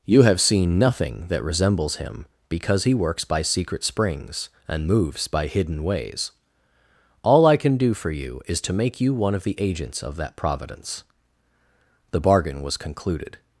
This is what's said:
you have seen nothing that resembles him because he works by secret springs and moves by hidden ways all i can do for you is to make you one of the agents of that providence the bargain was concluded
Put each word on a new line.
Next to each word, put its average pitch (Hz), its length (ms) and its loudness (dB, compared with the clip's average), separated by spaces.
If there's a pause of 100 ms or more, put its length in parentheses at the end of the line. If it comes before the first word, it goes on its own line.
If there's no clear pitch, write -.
you 123 180 8
have 101 180 6
seen 90 380 2
nothing 82 480 0
that 82 160 -4
resembles 82 540 0
him - 280 -12 (240)
because 95 340 -2
he 131 100 2
works 87 300 -2
by 78 180 -2
secret - 420 -4
springs - 680 -4 (180)
and 78 200 -4
moves 92 400 0
by 76 200 -2
hidden 78 360 -4
ways 82 480 -6 (920)
all 147 220 6
i 156 100 6
can 139 220 2
do 123 160 2
for - 160 -4
you 67 380 -8
is 85 140 -2
to - 120 -4
make 113 260 -2
you 131 140 2
one 101 220 0
of 95 80 -6
the 101 160 -2
agents 82 420 -4
of 71 140 -8
that 73 200 -8
providence - 680 -6 (1080)
the - 80 0
bargain 78 420 4
was 69 160 -6
concluded - 600 -8 (240)